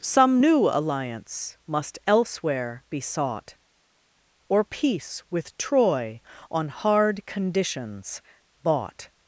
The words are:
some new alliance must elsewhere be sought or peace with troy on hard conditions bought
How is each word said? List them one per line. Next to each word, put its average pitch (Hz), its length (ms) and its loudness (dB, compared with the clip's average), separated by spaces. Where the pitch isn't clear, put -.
some 262 400 6
new 285 280 6
alliance 135 880 -4
must 151 400 -6
elsewhere 139 840 0
be 143 120 -6
sought 127 560 -4
or 202 140 4
peace - 680 -4
with - 280 -6
troy 139 640 0
on 160 160 -2
hard 214 580 0
conditions 165 960 -4
bought 143 460 -2